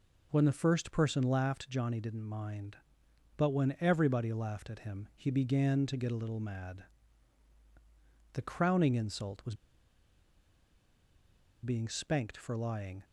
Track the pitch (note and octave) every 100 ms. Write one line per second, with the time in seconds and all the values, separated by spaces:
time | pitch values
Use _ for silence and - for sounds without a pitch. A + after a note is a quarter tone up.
0 | _ _ _ D3 D3 - E3 E3 - -
1 | D3+ C#3+ B2+ C3 C3+ C3+ - C3 A#2+ A#2
2 | A2+ A2 G#2+ G#2+ G#2+ G#2 G2+ - _ _
3 | _ _ _ - D3 C#3 C3+ C#3+ E3+ E3
4 | D3+ B2 A#2 A2+ A2 G#2 - A2 G#2+ G2
5 | G2 _ C#3 C3 B2+ C#3 C#3 C#3 C3+ C3+
6 | A#2+ A#2 A2+ A2 G#2+ F#2+ F#2 F#2 F#2 _
7 | _ _ _ _ _ - - - - -
8 | _ _ _ - - - F3 F#3 D3+ A#2+
9 | G#2+ - G2+ G2 - G#2 _ _ _ _
10 | _ _ _ _ _ _ _ _ _ _
11 | _ _ _ _ _ _ A#2+ A#2 A2+ -
12 | - D3+ A2 - - A2+ A2+ A2 G2 F#2+
13 | -